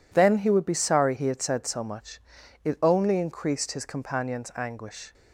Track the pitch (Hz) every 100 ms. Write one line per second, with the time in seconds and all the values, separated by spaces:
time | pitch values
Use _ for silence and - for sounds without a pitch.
0 | _ - 196 214 208 196 170 170 - 156
1 | 139 131 135 131 - 127 - 120 113 107
2 | - - _ - - _ 156 143 160 180
3 | 202 190 170 - 156 143 - 139 - 143
4 | 127 135 127 123 120 - 120 117 110 -
5 | - _ _